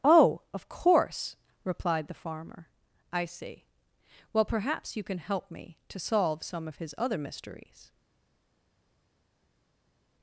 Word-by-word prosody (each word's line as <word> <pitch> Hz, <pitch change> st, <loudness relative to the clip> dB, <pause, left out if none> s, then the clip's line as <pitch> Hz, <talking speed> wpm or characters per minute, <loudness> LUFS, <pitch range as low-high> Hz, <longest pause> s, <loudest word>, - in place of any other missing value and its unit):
"Oh, 320 Hz, +4 st, +9 dB
of -, -, -8 dB
course," 355 Hz, 0 st, +4 dB, 0.3 s
replied 170 Hz, -4 st, -1 dB
the -, -, -9 dB
farmer. 165 Hz, 0 st, -10 dB, 0.4 s
"I 175 Hz, 0 st, +1 dB
see. 175 Hz, -, -12 dB, 0.7 s
Well, 220 Hz, 0 st, +5 dB
perhaps 225 Hz, +9 st, -2 dB
you 215 Hz, -, -3 dB
can 190 Hz, -3 st, -5 dB
help 195 Hz, +2 st, -4 dB
me 165 Hz, 0 st, -13 dB
to 195 Hz, -, -9 dB
solve 170 Hz, -5 st, +1 dB
some 165 Hz, -3 st, -6 dB
of 155 Hz, -, -10 dB
his 160 Hz, -4 st, -8 dB
other 230 Hz, -5 st, 0 dB
mysteries. 145 Hz, -2 st, -11 dB
175 Hz, 125 wpm, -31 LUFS, 160-215 Hz, 0.7 s, Oh